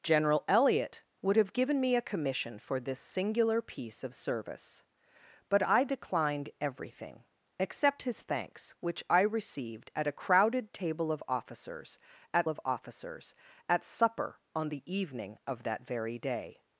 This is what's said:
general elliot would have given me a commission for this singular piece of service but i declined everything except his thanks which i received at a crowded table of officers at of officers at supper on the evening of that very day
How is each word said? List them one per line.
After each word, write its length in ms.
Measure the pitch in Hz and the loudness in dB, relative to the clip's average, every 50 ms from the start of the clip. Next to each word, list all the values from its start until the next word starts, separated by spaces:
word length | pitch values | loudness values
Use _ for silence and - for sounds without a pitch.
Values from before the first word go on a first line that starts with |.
| - | 4
general 400 | - 160 151 156 151 151 151 - | 4 4 4 6 4 2 2 4
elliot 560 | - 180 226 277 269 190 143 117 - - - _ _ _ _ | 4 4 6 6 6 4 4 2 -2 -6 -14 _ _ _ _
would 140 | - 190 202 | 0 4 4
have 180 | 220 208 185 - | 4 4 4 2
given 260 | 247 254 240 294 277 | 0 2 2 2 2
me 160 | 262 254 247 | 2 2 2
a 60 | 240 | 2
commission 560 | 240 - - 170 147 139 131 - - 120 117 | 0 -2 -4 -2 0 -2 -2 -2 -6 -6 -8
for 220 | 101 - - 139 131 | -12 -4 -4 -4 -2
this 200 | 123 135 131 - | -2 -4 -4 -4
singular 600 | - - - 190 185 208 214 233 226 226 220 233 | -6 -4 -2 -2 0 0 2 2 2 2 2 0
piece 420 | - - - 139 123 113 110 117 - | -2 -4 -10 -10 -8 -6 -6 -6 -6
of 120 | 120 120 | -6 -8
service 680 | - - - 123 113 104 - 69 - - - - - _ _ _ _ _ _ _ - - - - _ _ _ | -6 -4 -2 -2 -2 -4 -6 -10 -10 -8 -10 -10 -12 _ _ _ _ _ _ _ -20 -20 -20 -20 _ _ _
but 120 | 196 202 | 2 2
i 220 | 190 165 196 226 277 | 4 4 4 4 4
declined 680 | 240 277 - - - 190 170 156 147 147 147 143 113 _ _ | 2 -2 -6 -4 -2 0 2 2 2 0 -2 -6 -8 _ _
everything 640 | 147 143 131 127 - 120 - - 104 78 62 - - _ _ _ _ _ _ - | -4 -4 -4 -6 -12 -12 -10 -14 -14 -14 -14 -18 -20 _ _ _ _ _ _ -4
except 440 | 190 - - - - 285 285 - - | -2 -2 0 2 2 2 2 2 -4
his 180 | 254 214 - | -2 -2 -4
thanks 520 | - - 147 123 95 - _ - - - - _ | -4 -2 -2 -2 -2 -6 _ -8 -8 -8 -8 _
which 240 | - - - - - - | -4 -4 -4 -4 0 2
i 120 | 165 180 | 4 4
received 680 | 202 214 208 226 208 - - 147 123 113 113 110 - - _ | 4 4 2 0 -2 -2 -2 -4 -6 -6 -8 -10 -14 -8 _
at 120 | - 151 | -2 -2
a 40 | 147 | -2
crowded 640 | - - - - 185 185 202 226 226 254 220 - - | -2 -4 0 4 6 6 6 6 2 -2 -4 -4 -8
table 380 | - 196 165 156 160 165 156 | -4 -4 -4 -2 0 0 -2
of 120 | 156 147 - | -2 -4 -2
officers 720 | - 127 120 - - 120 - - 98 85 76 71 - - - _ - - - - _ - | -2 -2 -4 -4 -6 -10 -8 -8 -8 -10 -10 -8 -10 -10 -12 _ -20 -20 -20 -14 _ 0
at 160 | 170 165 160 | 2 2 2
of 120 | 151 - - | -2 -2 -2
officers 720 | 131 127 113 - 131 113 - - 87 80 - - - - _ - - - - _ - | -2 -2 -2 -4 -12 -12 -10 -10 -10 -10 -10 -12 -14 -14 _ -20 -20 -20 -16 _ 0
at 160 | 175 170 - | 0 0 0
supper 560 | - - - 226 220 - - 113 - - _ _ _ _ | -4 2 2 2 2 4 -2 -4 -4 -6 _ _ _ _
on 160 | 156 156 151 | -4 -2 -2
the 120 | 147 139 _ | -4 -6 _
evening 520 | - 185 196 196 151 131 120 104 95 107 _ _ | -4 -2 -2 -2 -4 -4 -8 -8 -8 -10 _ _
of 180 | - 127 117 120 | -6 -6 -4 -4
that 220 | 120 110 - 127 | -4 -4 -4 -4
very 320 | - 127 117 110 113 117 117 | -4 -4 -2 -2 -4 -4 -4
day 440 | - 135 123 110 87 85 - _ _ _ _ | -4 -4 -4 -4 -4 -8 -14 _ _ _ _